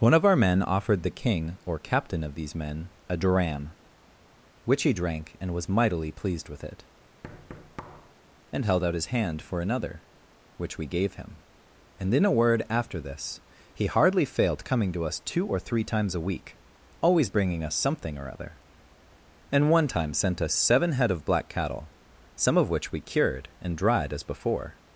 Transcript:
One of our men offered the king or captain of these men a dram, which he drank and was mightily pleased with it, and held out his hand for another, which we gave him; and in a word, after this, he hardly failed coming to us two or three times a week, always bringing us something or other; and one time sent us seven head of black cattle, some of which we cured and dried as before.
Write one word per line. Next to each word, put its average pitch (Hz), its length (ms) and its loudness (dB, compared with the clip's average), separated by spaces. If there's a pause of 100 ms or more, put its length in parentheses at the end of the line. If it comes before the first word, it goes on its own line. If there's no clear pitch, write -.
One 120 140 6
of 165 100 4
our 196 100 6
men 95 280 4
offered 95 400 0
the 90 140 -2
king 87 460 -2
or 85 140 -4
captain 92 460 -2
of 73 100 -6
these 76 220 -8
men 80 340 -6 (180)
a 90 80 -2
dram, 82 580 0 (920)
which 127 160 2
he 143 120 2
drank 82 460 -4
and 92 140 -4
was 87 160 -4
mightily 90 420 0
pleased 90 380 -4
with 73 140 -12
it, - 200 -12 (1700)
and 135 140 -2
held 92 180 2
out 85 140 0
his 80 100 -2
hand 82 340 -2
for 87 200 -4
another, 95 420 -4 (540)
which - 220 -6
we 80 80 -4
gave 87 280 0
him; - 220 -14 (640)
and 95 120 0
in 156 120 4
a 190 80 2
word, 117 360 4
after 113 300 -2
this, 69 400 -8 (340)
he 104 140 0
hardly 165 380 4
failed 90 400 0
coming 110 300 0
to 82 100 -2
us 80 160 -4
two 190 260 -2
or - 140 -2
three 113 240 0
times 104 320 -2
a 82 100 -2
week, - 320 -6 (420)
always 165 300 4
bringing 90 320 2
us 78 140 -4
something 80 420 -2
or 67 100 -8
other; - 300 -12 (960)
and 147 180 4
one 160 160 4
time 78 260 -2
sent 90 300 0
us 78 140 0
seven 165 340 4
head 123 220 0
of 82 120 -4
black 87 240 0
cattle, 76 400 -6 (460)
some 139 220 2
of 139 120 4
which 82 220 -2
we 80 100 -4
cured 90 500 -2 (120)
and 87 160 -2
dried 90 340 0
as 73 120 -6
before. - 540 -4 (180)